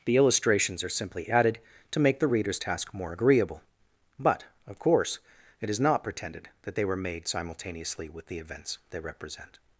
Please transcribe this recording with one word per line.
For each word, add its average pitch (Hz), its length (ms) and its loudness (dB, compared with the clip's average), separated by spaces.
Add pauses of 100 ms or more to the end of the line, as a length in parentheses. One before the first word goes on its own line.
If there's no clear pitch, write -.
The 120 120 4
illustrations 110 640 4
are 87 60 -8
simply 92 400 -6
added 113 300 4 (320)
to - 80 0
make 135 200 4
the 156 80 2
reader's 107 340 0
task - 360 -6
more 90 200 -8
agreeable, 104 500 2 (560)
but, 135 260 0 (220)
of 104 120 -16
course, 151 420 2 (400)
it 104 100 -4
is 107 100 -2
not 143 240 2
pretended 85 460 -10 (120)
that 98 120 -10
they 107 100 0
were 95 120 0
made 87 320 -6
simultaneously 82 800 -8
with 80 180 -16
the 87 120 -8
events 78 400 -12 (120)
they 85 100 -8
represent. - 580 -14 (220)